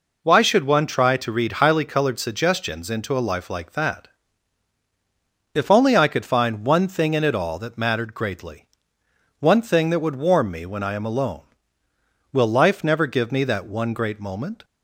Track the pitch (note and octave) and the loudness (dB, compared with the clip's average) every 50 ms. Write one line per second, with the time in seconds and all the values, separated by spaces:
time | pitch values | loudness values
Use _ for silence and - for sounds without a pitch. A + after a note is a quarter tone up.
0 | _ _ _ _ _ D#3+ E3+ G#3+ A#3 - - G3 C3+ C3+ D3 D3 D3+ C#3+ - - | _ _ _ _ _ 6 6 6 6 4 0 0 2 2 2 2 0 -2 0 2
1 | B2+ B2+ C3 C3 - - G#2+ A#2 A#2 A2 - - C#3+ D#3 D#3 D#3+ D3 - - C#3 | 2 4 2 0 -2 -4 -2 -2 -2 -2 0 2 4 4 4 2 -2 -2 -2 0
2 | C#3 C3+ A#2+ - - A#2+ G#2+ - D#3 F3 F#3 - - - D#2+ E2 E2+ G#2+ A2+ A2+ | 0 0 -4 -4 -8 -8 -4 -2 0 0 0 -2 -6 -8 -10 -10 -8 -6 -6 -6
3 | A2 - C#3 C3 A#2+ G#2+ F#2 F2+ - - G2 F2 E2+ _ _ D3 D#3+ C#3 - - | -4 -4 -4 -2 -2 -2 -4 -4 -6 -6 -8 -8 -8 _ _ -4 -4 -4 -6 -8
4 | - _ _ _ _ _ _ _ _ _ _ _ _ _ _ _ _ _ _ _ | -16 _ _ _ _ _ _ _ _ _ _ _ _ _ _ _ _ _ _ _
5 | _ _ _ _ _ _ _ _ _ _ _ D3+ C3+ - G3 A3+ C4+ C#4 B3 F#3+ | _ _ _ _ _ _ _ _ _ _ _ -4 2 4 4 6 6 6 4 4
6 | D3+ D3 - B2 - - C3 A#2+ A#2+ A#2 A2 G#2 G#2 B2+ D#3 E3+ F#3+ F#3 F#3 - | 2 2 0 -4 -2 0 0 0 0 0 -4 -4 0 2 2 2 2 -2 -2 -2
7 | D#3+ D#3 D#3 D3+ D#3 D3+ B2 G2 F2 E2 D#2+ G2+ A2 A#2+ A#2 - A#2 A#2 A2+ A2 | -2 0 0 0 0 0 -2 -2 -4 -4 -6 -8 -10 -12 -6 -4 -2 -2 -2 -2
8 | A#2 A2 - - A2+ G#2 F#2 - - E2 D#2 - _ _ _ _ _ _ _ _ | -4 -8 -6 -6 -6 -6 -6 -8 -12 -16 -18 -18 _ _ _ _ _ _ _ _
9 | _ _ _ _ _ _ _ _ C#3+ D#3 G3 A#3 A3+ - - E3 D#3+ D#3+ E3+ E3 | _ _ _ _ _ _ _ _ 2 4 4 4 2 2 2 2 2 2 -2 0
10 | D3+ D#3+ C#3 B2+ C#3+ F3 F#3 E3 B2 G2+ E2 D#2+ E2+ F#2+ G#2 G2+ G2+ G2 G2+ G#2 | -2 -4 -4 -2 0 2 2 2 2 0 -6 -8 -10 -10 -8 -6 -6 -6 -6 -6
11 | G#2+ A2+ A2+ C3 C#3 A2+ E2 C#2+ _ _ _ _ _ _ _ _ _ _ _ _ | -6 -4 -4 -4 -4 -4 -6 -10 _ _ _ _ _ _ _ _ _ _ _ _
12 | _ _ _ _ _ _ - C3+ A#2+ A2 A2 B2+ D3+ F#3+ G3 - - D#3 D#3 D#3 | _ _ _ _ _ _ 2 2 2 4 4 4 4 4 2 0 -2 -2 0 0
13 | D#3+ C3 - C3 A#2+ A2+ C3+ C3+ C#3 B2+ A2 G2 F#2+ - F#2+ A2+ A2+ A#2 A2+ A2 | -2 -2 0 -2 -2 0 -2 -2 0 -2 -2 -4 -6 -8 -6 -4 -4 -4 -2 -4
14 | A#2 G#2+ G#2+ G#2 G#2 G2+ F#2 G2 C3+ G3 A3+ _ - _ _ _ | -4 -6 -6 -8 -10 -8 -8 -8 -8 -10 -10 _ -18 _ _ _